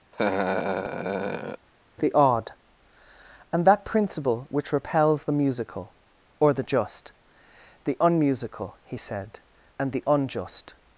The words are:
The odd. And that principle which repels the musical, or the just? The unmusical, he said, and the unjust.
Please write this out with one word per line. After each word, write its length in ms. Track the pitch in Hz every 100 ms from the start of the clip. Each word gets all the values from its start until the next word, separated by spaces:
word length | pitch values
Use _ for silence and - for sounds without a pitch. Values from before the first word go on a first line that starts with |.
| _ - 104 95 92 95 92 95 98 98 92 98 98 95 - - _ _ _ -
The 140 | 151
odd. 400 | 147 139 117 110 - _ _ _ _ - - - - -
And 140 | 175
that 180 | 175 202
principle 640 | - 220 208 - 135 117 135
which 220 | 143 -
repels 540 | 143 - 160 151 151
the 80 | -
musical, 640 | 147 139 123 113 - 92 _ _ _ _ _
or 140 | 151
the 100 | 131
just? 480 | 120 131 104 - - _ _ _ - - - -
The 140 | - -
unmusical, 800 | 170 170 147 127 117 - 98 -
he 140 | - 123
said, 440 | - 104 104 - _ _ _ -
and 120 | 139
the 100 | 120 -
unjust. 680 | 147 135 113 90 - - - _